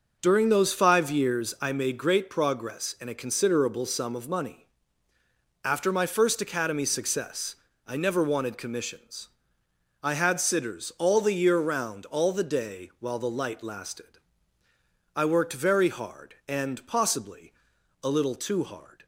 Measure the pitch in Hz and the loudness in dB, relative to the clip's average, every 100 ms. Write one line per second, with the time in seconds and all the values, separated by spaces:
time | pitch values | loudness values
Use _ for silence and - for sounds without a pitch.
0 | _ _ 175 202 220 202 190 - 185 175 | _ _ 4 4 6 4 4 4 6 6
1 | 143 147 127 120 113 - 139 139 131 120 | 4 2 2 2 -2 -4 -4 -2 -2 0
2 | 139 190 190 - 143 127 113 104 - - | 2 2 0 0 0 0 -6 -8 -10 -8
3 | 123 113 127 - 196 165 127 117 123 - | -12 -10 -6 0 4 4 4 0 -4 -4
4 | 120 120 123 180 127 - _ _ _ _ | -4 -6 -4 -4 -4 -10 _ _ _ _
5 | _ _ _ _ _ _ 135 143 190 185 | _ _ _ _ _ _ -4 0 0 0
6 | 180 - 226 - 202 175 160 151 135 - | 0 2 2 2 -4 -2 -2 0 -2 -2
7 | 110 147 107 - - - _ _ - 135 | -2 -4 -4 -8 -10 -12 _ _ -10 -4
8 | 185 180 151 143 127 110 120 117 - 90 | 0 2 2 2 0 -6 -8 -6 -8 -12
9 | _ - - _ _ _ _ _ _ _ | _ -16 -16 _ _ _ _ _ _ _
10 | 143 147 175 175 - 175 120 98 - - | -4 0 0 2 0 0 -2 -8 -14 0
11 | 170 214 208 185 180 175 156 147 117 101 | 2 4 2 4 4 4 0 -2 -6 -10
12 | 95 151 175 190 165 143 110 95 92 _ | -6 0 0 0 -2 -2 -2 -10 -16 _
13 | 120 120 120 120 131 110 113 101 92 - | -6 -4 -4 -2 -4 -6 -10 -10 -12 -14
14 | - _ _ _ _ _ _ _ _ _ | -18 _ _ _ _ _ _ _ _ _
15 | _ 147 156 170 165 131 170 196 180 - | _ -2 2 2 2 0 2 4 2 0
16 | 104 73 71 - - 139 135 127 - 233 | -12 -12 -20 -20 -6 -4 -4 -6 -2 0
17 | 220 135 101 90 - _ _ _ _ _ | 0 0 -6 -18 -20 _ _ _ _ _
18 | 135 147 139 117 - 196 117 92 69 - | -2 0 0 -4 -2 -2 -2 -10 -20 -20